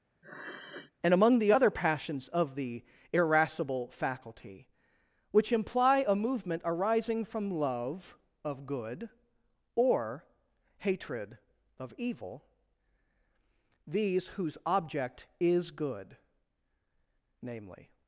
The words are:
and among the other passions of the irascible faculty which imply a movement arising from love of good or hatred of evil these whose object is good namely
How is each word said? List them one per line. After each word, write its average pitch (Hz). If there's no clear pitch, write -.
and 175
among 226
the 208
other 247
passions 156
of 156
the 120
irascible 156
faculty 117
which 214
imply 247
a 202
movement 202
arising 220
from 202
love 135
of 139
good 135
or 160
hatred 120
of 123
evil 135
these 185
whose 165
object 156
is 175
good 127
namely 110